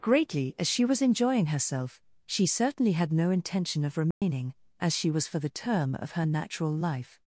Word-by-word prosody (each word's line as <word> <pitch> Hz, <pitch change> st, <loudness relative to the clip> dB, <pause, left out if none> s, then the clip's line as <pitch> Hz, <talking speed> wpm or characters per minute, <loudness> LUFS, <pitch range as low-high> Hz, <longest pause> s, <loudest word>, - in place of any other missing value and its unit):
Greatly 220 Hz, -, +2 dB
as 170 Hz, -, 0 dB
she 245 Hz, -, +3 dB
was 270 Hz, +2 st, +2 dB
enjoying 245 Hz, -5 st, +3 dB
herself, 135 Hz, -3 st, -2 dB, 0.2 s
she 195 Hz, -4 st, +1 dB
certainly 245 Hz, -, +2 dB
had 165 Hz, -1 st, 0 dB
no 165 Hz, +2 st, +3 dB
intention 175 Hz, -4 st, -1 dB
of 145 Hz, +2 st, -4 dB
remaining 155 Hz, -6 st, -2 dB, 0.2 s
as 165 Hz, -3 st, +1 dB
she 165 Hz, -, +1 dB
was 155 Hz, -1 st, 0 dB
for -, -, -5 dB
the 150 Hz, -1 st, -3 dB
term 165 Hz, -, -1 dB
of 145 Hz, -, -8 dB
her 165 Hz, -2 st, 0 dB
natural 155 Hz, +1 st, -2 dB
life. 155 Hz, -5 st, -4 dB
165 Hz, 185 wpm, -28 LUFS, 150-205 Hz, 0.2 s, she